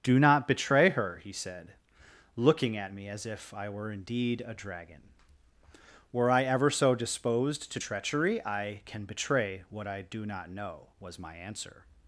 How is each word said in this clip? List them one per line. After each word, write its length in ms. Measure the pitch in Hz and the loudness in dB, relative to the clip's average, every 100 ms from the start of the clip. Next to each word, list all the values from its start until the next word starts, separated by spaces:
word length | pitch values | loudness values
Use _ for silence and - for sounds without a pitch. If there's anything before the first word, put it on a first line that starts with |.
"Do 160 | - 127 | 6 8
not 280 | 147 143 127 | 8 8 4
betray 420 | 131 - 139 185 | -2 4 6 6
her," 280 | 135 98 85 | 4 -4 -8
he 140 | 98 | -14
said, 420 | 95 95 90 82 - _ _ - - _ | -12 -10 -12 -18 -20 _ _ -20 -20 _
looking 400 | - 123 160 127 | 2 4 4 0
at 180 | 107 98 | -4 -8
me 140 | 98 101 | -10 -10
as 180 | 101 | -10
if 280 | 113 107 - | -10 -10 -12
I 160 | 104 104 | -10 -8
were 220 | 101 107 | -8 -8
indeed 520 | 101 92 120 120 120 | -10 -6 -2 -2 -2
a 80 | 117 | -6
dragon. 480 | 110 104 87 80 76 - _ _ _ _ _ _ - - - _ | -12 -10 -12 -14 -20 -20 _ _ _ _ _ _ -20 -20 -20 _
"Were 200 | 123 120 | 2 6
I 120 | 127 | 6
ever 260 | 131 131 143 | 4 4 2
so 260 | - 139 | 4 4
disposed 760 | 120 117 - 120 117 139 147 - | 4 -2 -4 0 2 0 -4 -8
to 80 | - | -10
treachery, 640 | - 101 - 147 175 226 | -6 -6 -4 0 0 -2
I 360 | 110 101 104 104 | -4 -4 -6 -8
can 200 | - 110 | -12 -12
betray 580 | 101 110 - 139 101 95 92 | -10 -8 0 0 0 -6 -10
what 180 | 107 101 | -8 -6
I 160 | 98 | -8
do 220 | 92 110 | -8 -8
not 240 | 107 98 85 | -8 -8 -10
know," 380 | 95 101 78 - _ | -10 -10 -10 -18 _
was 180 | 95 85 | -16 -12
my 160 | 82 | -14
answer. 500 | 82 90 110 - - - - | -12 -12 -12 -14 -18 -20 -20